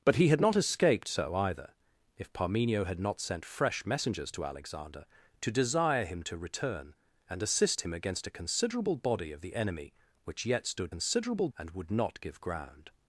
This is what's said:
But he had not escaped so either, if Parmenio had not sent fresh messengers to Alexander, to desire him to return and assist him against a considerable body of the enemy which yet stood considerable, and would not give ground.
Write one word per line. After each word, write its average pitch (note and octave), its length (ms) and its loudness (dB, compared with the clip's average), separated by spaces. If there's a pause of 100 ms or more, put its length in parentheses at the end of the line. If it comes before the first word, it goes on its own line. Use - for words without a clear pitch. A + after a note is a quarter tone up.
But C3 120 8
he D#3 140 8
had D3+ 120 6
not G#3+ 140 6
escaped E3+ 520 4
so D#2+ 280 -2
either, F#2 380 0 (440)
if - 160 -10
Parmenio G#2 520 2
had F2+ 140 -4
not G2+ 220 -2
sent E2+ 240 -4
fresh - 400 -2
messengers G#2 460 -2
to E2 140 -6
Alexander, D2+ 600 -10 (360)
to A#2 100 -2
desire C3 540 2
him F2 180 -6
to F2 140 -6
return E2 580 -6 (340)
and F2+ 140 -4
assist - 380 2
him F2 120 -4
against F2+ 340 -4
a - 100 -12
considerable A3 580 0
body A#2 360 -2
of D2 100 -10
the F2+ 140 -10
enemy F2+ 380 -2 (320)
which - 200 -8
yet A#2 200 0
stood - 260 -4
considerable, G#3+ 680 0
and D#2+ 140 -8
would F2 200 -6
not G#2+ 280 0
give - 220 -10
ground. D2+ 500 -8 (180)